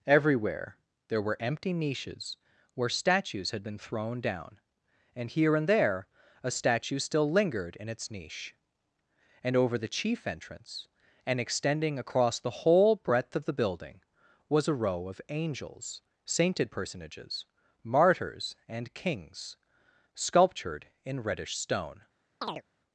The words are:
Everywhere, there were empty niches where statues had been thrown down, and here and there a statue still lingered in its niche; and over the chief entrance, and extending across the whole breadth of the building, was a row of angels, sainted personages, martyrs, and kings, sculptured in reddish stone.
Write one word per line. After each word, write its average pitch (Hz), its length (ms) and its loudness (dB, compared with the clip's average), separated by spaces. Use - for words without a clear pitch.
Everywhere, 139 680 4
there 110 120 2
were 107 180 0
empty 151 340 -2
niches - 640 -4
where 120 160 0
statues 180 600 0
had 107 100 -4
been 104 160 -8
thrown 113 420 -6
down, 104 400 -6
and 120 140 -6
here 156 260 4
and 156 140 2
there 117 380 2
a 127 80 -2
statue 123 480 0
still 151 320 0
lingered 147 460 0
in 107 120 -10
its - 220 -10
niche; - 460 -12
and 127 120 0
over 123 220 4
the 107 100 -2
chief - 380 -2
entrance, - 600 -10
and 127 160 0
extending 147 600 0
across 120 400 2
the - 240 -6
whole 190 320 8
breadth 127 400 0
of 156 100 -2
the 151 80 -2
building, 92 480 -2
was 147 180 4
a 160 60 2
row 95 340 0
of 95 220 -10
angels, 151 720 -8
sainted 165 480 0
personages, - 760 -10
martyrs, 127 720 2
and 117 240 -8
kings, 90 640 -8
sculptured 92 720 2
in 131 160 -6
reddish 104 380 -6
stone. 82 460 -6